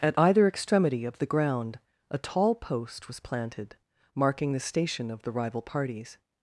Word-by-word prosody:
At 155 0 +3
either 195 +6 +8
extremity 170 - +2
of 120 0 -7
the 145 - 0
ground, 130 -6 -1 0.3
a 145 - -3
tall 200 +9 +2
post 120 - -7
was 125 - -10
planted, 115 -4 -7 0.4
marking 140 +1 +1
the 135 - -1
station 160 -7 -2
of 110 0 -11
the 120 - -5
rival 115 -1 -3
parties. 125 -3 -6
135 Hz, 170 wpm, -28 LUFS, 120-155 Hz, 0.4 s, either